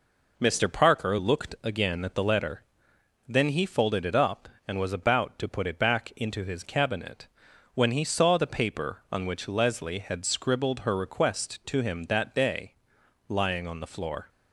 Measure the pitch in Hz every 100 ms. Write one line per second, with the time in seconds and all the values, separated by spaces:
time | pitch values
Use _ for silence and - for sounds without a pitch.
0 | _ _ _ _ 117 - - - 156 156
1 | 95 101 92 143 - - 113 107 98 87
2 | 92 - 98 107 78 - _ _ _ _
3 | _ _ - 123 147 143 190 - 110 104
4 | 87 113 123 104 - _ - 98 95 95
5 | 117 123 - - 107 - 90 82 113 117
6 | - - 110 104 95 85 - 143 139 92
7 | 80 - - _ - - _ - 120 131
8 | 156 - 170 175 151 - 110 - 71 -
9 | _ 95 92 90 - 101 120 113 82 92
10 | - 87 - - - 127 135 127 113 95
11 | 92 - 151 95 - - - 139 117 85
12 | 85 107 107 - 131 80 - _ _ _
13 | _ _ _ 98 95 90 87 82 80 -
14 | 82 71 - _ _